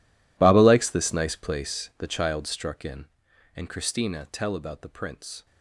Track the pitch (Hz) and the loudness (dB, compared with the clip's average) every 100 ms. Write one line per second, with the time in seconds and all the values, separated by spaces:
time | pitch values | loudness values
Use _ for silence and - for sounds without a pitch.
0 | _ _ _ _ 92 101 113 120 - 85 | _ _ _ _ 6 10 8 8 2 -4
1 | - 85 80 - - 73 69 - - _ | -4 -2 -4 -6 -8 -8 -6 -10 -12 _
2 | - - 82 76 73 - 80 73 78 69 | -10 -4 -4 -4 -8 -8 -8 -8 -12 -12
3 | - _ _ _ _ - 87 87 - - | -16 _ _ _ _ -12 -10 -6 -6 -4
4 | 113 80 73 - 107 95 78 76 85 - | -4 -6 -10 -8 -6 -6 -8 -12 -16 -12
5 | 87 - - - _ _ | -12 -12 -18 -18 _ _